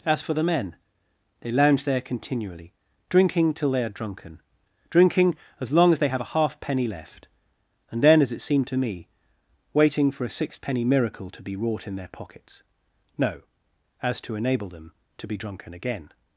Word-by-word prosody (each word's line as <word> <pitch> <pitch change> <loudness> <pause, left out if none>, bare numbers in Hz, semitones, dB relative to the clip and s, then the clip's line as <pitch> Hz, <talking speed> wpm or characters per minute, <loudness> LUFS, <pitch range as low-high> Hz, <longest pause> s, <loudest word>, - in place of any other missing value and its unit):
As 155 -1 +2
for 160 - -3
the 155 0 0
men, 140 - -1 0.7
they 120 - -6
lounge 140 +2 +5
there 135 -3 0
continually, 110 -9 -7 0.4
drinking 180 -3 +4
till 150 -2 -1
they 130 -2 0
are 110 -3 -7
drunken, 95 -7 -10 0.5
drinking 180 0 +5 0.2
as 130 -1 -6
long 175 +3 +7
as 160 - +2
they 145 - +2
have 130 -2 -3
a 115 - -8
half 155 -1 0
penny 130 -3 -2
left, 80 -8 -12 0.6
and 115 +4 -5
then, 155 0 +9
as 130 -3 +1
it 115 - -6
seemed 140 -3 +1
to 130 - -4
me, 105 -10 -3 0.7
waiting 145 -2 +4
for 135 -2 -7
a 120 - -4
sixpenny 135 -5 -4
miracle 120 -7 0
to - - -16
be 100 0 -8
wrought 110 +1 -4
in 100 -2 -7
their 95 -2 -10
pockets - - -17 0.5
no - - -2 0.6
as 125 0 -2
to 110 - -7
enable 115 -3 -1
them 80 -2 -17 0.3
to - - -10
be 105 - -6
drunken 95 -4 -11
again. 95 -4 -7
125 Hz, 185 wpm, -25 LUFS, 105-150 Hz, 0.7 s, then